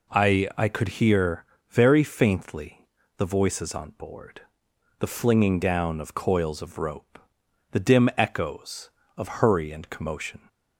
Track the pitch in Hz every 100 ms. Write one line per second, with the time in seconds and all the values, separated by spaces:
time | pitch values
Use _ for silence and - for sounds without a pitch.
0 | _ 101 101 98 98 - 104 - 98 -
1 | 113 101 90 85 _ _ _ - 120 151
2 | 147 - 117 92 - 78 78 _ _ _
3 | _ _ 95 98 95 - - - 78 _
4 | 78 - - - _ _ _ _ _ _
5 | - - 120 113 101 92 95 87 85 80
6 | 76 - - 90 80 76 - - 78 73
7 | _ - _ _ _ _ _ - 98 127
8 | 123 - 110 - 80 - - - - _
9 | _ - - - 117 90 76 78 82 -
10 | 78 78 - - _ _ _